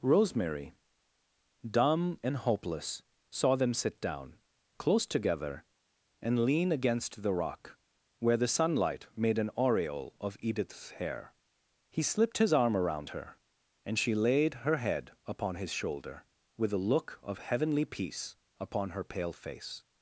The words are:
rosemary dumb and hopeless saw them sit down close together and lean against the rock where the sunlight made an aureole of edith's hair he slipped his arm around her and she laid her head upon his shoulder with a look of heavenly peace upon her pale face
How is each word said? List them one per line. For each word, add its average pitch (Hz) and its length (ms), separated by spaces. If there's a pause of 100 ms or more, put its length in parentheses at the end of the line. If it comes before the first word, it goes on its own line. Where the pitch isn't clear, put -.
rosemary 107 680 (960)
dumb 156 540
and 135 140
hopeless 92 640 (260)
saw 135 260
them 131 160
sit - 300
down 69 380 (400)
close 214 260
together 78 580 (580)
and 120 240
lean 170 260
against 120 500
the 101 120
rock 82 420 (440)
where 117 180
the 120 100
sunlight 117 680
made 110 240
an 107 200
aureole 82 600
of 101 220
edith's 107 520
hair 67 420 (560)
he - 120
slipped 220 360
his 202 160
arm 120 200
around 80 360
her - 260 (500)
and 110 140
she 113 160
laid 131 480
her 151 140
head 92 340 (160)
upon 101 300
his 92 160
shoulder 71 520 (320)
with 110 160
a 95 120
look 127 360
of 101 200
heavenly 147 440
peace - 520 (240)
upon 98 300
her 92 120
pale 87 300
face - 500 (200)